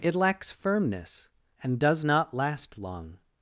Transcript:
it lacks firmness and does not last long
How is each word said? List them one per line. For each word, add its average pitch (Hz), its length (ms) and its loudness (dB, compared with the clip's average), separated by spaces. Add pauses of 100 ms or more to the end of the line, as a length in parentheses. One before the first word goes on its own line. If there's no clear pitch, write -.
it 165 140 0
lacks 190 360 2
firmness 156 760 -2 (320)
and 127 160 0
does 151 280 2
not 151 280 2
last 139 460 -4
long 87 400 -10 (240)